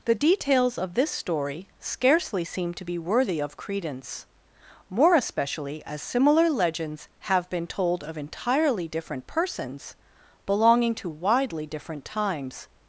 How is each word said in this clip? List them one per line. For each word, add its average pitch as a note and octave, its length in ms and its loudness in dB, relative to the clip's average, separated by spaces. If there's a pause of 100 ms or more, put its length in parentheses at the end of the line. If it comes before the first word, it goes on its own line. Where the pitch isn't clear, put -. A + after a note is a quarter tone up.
The A#3 100 4
details C4+ 640 2
of F3+ 160 -4
this C4 160 2
story D3+ 560 -4 (120)
scarcely B3+ 640 2
seem F3 300 -4
to F3 100 -10
be F3 140 -4
worthy F#3 420 2
of D3 160 -4
credence, E3+ 720 -6 (640)
more D4 260 4
especially D3 720 -2
as D3+ 180 -8
similar D4+ 460 4
legends E3 640 -2 (100)
have F#3+ 300 2
been E3+ 180 -2
told F3 340 0
of D#3+ 140 -8
entirely A#3 720 -2
different D#3+ 380 -6
persons D#3+ 680 -4 (500)
belonging A#3 500 4
to F3+ 140 -6
widely F3 560 0
different D3+ 400 -8
times. E3 640 -4 (200)